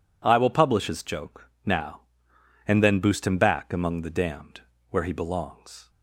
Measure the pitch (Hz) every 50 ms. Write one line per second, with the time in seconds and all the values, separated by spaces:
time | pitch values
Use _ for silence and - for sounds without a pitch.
0 | _ _ _ _ - 110 117 120 123 123 - - 160 135 117 98 - - 82 -
1 | - - 85 78 73 73 _ - - _ _ _ _ 101 95 82 76 76 - -
2 | _ _ _ _ _ _ _ _ _ _ _ _ _ - 104 104 104 104 101 95
3 | 92 104 98 - - 104 92 90 110 104 85 71 - _ - 90 87 85 85 85
4 | 80 82 82 92 87 82 71 71 - - _ - _ _ _ _ _ _ - 92
5 | 80 90 85 87 87 82 90 87 78 71 - - _ - - - - _ _ _